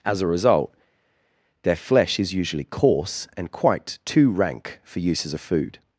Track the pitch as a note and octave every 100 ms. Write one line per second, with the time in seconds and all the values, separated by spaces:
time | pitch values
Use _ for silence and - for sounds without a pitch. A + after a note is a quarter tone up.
0 | G2+ G2+ F#2 F2 A#2+ E2+ - _ _ _
1 | _ _ _ _ _ _ F#2 E2+ - C3
2 | F2+ - F#2 F#2+ E2+ D#2 C#2 - C#3 C#2+
3 | E2+ - - - F2 - D3 F#2+ - -
4 | - D#3+ C#3 F#2 F2+ B1 - - _ -
5 | F2 D#2+ D2+ D#2 - E2+ A#1+ - _